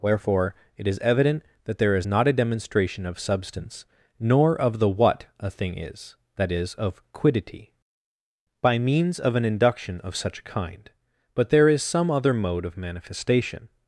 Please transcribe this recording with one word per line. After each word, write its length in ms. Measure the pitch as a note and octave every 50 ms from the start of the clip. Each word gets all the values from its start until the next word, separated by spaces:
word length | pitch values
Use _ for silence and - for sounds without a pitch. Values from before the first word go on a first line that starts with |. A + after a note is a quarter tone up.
Wherefore, 540 | - G#2 G#2+ G#2 - G#2 G2 F#2 F#2 F2 - _ _ _ _
it 120 | - G#2
is 120 | G2+ G2 -
evident 440 | - A#2+ A#2+ B2 C#3+ D3 D3+ D#3 _ _ _ _ _
that 120 | - A2
there 180 | - A2+ G#2 G2
is 120 | F#2+ F2
not 240 | G2+ G2+ G#2+ B2 C#3
a 40 |
demonstration 720 | C3+ B2 A#2+ A#2 A#2 A2+ - - - G#2+ F#2+ F2 - - F#2
of 140 | F2+ F2 -
substance, 680 | - - G2 F#2+ F#2+ - - G2 - - - - - _ _ _ _ _ _ _
nor 400 | A2+ A2+ B2+ C#3 D3+ D#3+ - -
of 200 | C3 B2 A2 A2
the 100 | A2 G2+
what" 380 | F#2+ G2+ A#2 G#2 - - - _ _ _
a 100 | G#2 G2
thing 260 | - - G2+ F2+ F2
is, 380 | F2+ - - - - - - _ _ _ _ _
that 140 | - F#2+ F2+
is, 240 | F2+ F2 F2 F2+ -
of 280 | - A2 G2 - _ _ _
quiddity, 600 | - - - D3+ B2 G#2+ - - - - - _ _ _ _ _ _ _ _ _ _ _ _ _ _ _ _ _ _ _
by 180 | - B2+ A#2+ A#2+
means 400 | A#2+ C3 C#3 D#3+ E3+ F3+ F3 -
of 160 | - C3 A#2
an 100 | B2 A#2
induction 560 | A2 G#2+ G2+ A#2+ B2 A#2+ - - - F#2 E2+
of 160 | - F#2+ F2
such 220 | - - G2 - -
a 100 | _ -
kind; 420 | - A2 F#2 F2+ F2+ - _ - _ _ _ _ _ _ _ _ _
but 160 | - A#2+ -
there 180 | - D3+ D3+ D3+
is 140 | D3+ C#3
some 300 | - - - E3+ F3 E3+
other 200 | D3+ C#3 C3 C#3
mode 320 | B2+ A2+ G2+ F2+ F2 F2 F2
of 120 | F2 -
manifestation. 920 | F#2+ F#2 F2 F2 F2 - - F#2+ - - - B2 B2 A#2 - - - A2+ - _ _ _